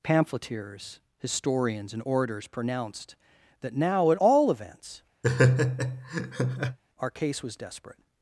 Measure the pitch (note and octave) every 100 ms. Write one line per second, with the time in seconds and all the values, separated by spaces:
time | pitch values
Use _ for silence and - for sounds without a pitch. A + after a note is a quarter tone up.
0 | - D#3+ D#3+ B2+ - A2+ G2+ G2+ - -
1 | _ _ B2+ - C#3+ C3 B2 G#2+ G#2 A2+
2 | C3+ C3 B2 G#2 - - A#2+ B2+ A2+ -
3 | - - _ _ _ _ C3 B2 E3+ G3
4 | E3 D#3+ G3 C#4+ C#4+ B2 F2+ - - -
5 | _ _ A#2+ - B2+ B2+ - - - -
6 | - E3 - - B2+ B2+ B2+ - _ _
7 | C3 - D3+ C#3 B2 - G2 - - -
8 | _ _